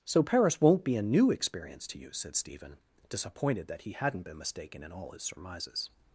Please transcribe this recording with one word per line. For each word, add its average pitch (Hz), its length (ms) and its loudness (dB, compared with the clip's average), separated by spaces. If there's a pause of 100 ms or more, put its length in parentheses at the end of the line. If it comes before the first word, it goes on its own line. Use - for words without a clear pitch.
"So 165 180 4
Paris 196 360 4
won't 175 240 8
be 127 120 0
a 107 60 0
new 170 300 6
experience 73 560 -6
to - 100 -14
you?" 67 140 -14
said - 240 -8
Stephen, 71 400 -8 (320)
disappointed 95 580 -2
that 82 160 -10
he - 100 -10
hadn't 135 340 -4
been 78 140 -12
mistaken 76 460 -10
in 78 80 -14
all 76 200 -12
his - 100 -16
surmises. - 680 -10 (240)